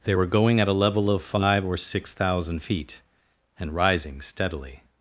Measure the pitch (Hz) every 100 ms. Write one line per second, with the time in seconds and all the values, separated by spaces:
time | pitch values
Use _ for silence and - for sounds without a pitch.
0 | - 95 92 107 113 117 98 98 101 104
1 | 101 98 - 104 98 101 95 90 - 98
2 | - - 92 90 85 82 - 92 73 -
3 | _ _ _ _ _ - 80 82 95 90
4 | 76 69 - - 92 78 67 67 _ _